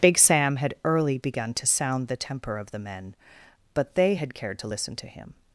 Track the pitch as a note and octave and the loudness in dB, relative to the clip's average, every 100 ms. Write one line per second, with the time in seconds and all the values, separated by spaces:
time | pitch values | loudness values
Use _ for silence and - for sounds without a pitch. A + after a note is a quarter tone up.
0 | F3+ F3 - D#3 C#3+ C#3 C#3 - D#3+ D#3+ | 8 8 6 6 2 0 -2 -2 0 2
1 | D3+ C3+ C#3 B2+ A2+ A#2 - - C#3 C3 | 2 0 -4 -4 -6 -2 0 0 0 -2
2 | B2 B2+ - C3+ - G#2 G2+ G#2+ G2+ F#2+ | -2 -6 -6 -8 -6 -8 -8 -10 -10 -10
3 | F#2+ - - - - _ _ - C3+ - | -14 -18 -20 -20 -20 _ _ -4 -2 2
4 | F#3 G3 C#3+ - G#2+ F#2+ G#2+ G#2 - - | 2 2 -4 -8 -10 -8 -8 -8 -8 -10
5 | - - - - _ | -14 -18 -18 -20 _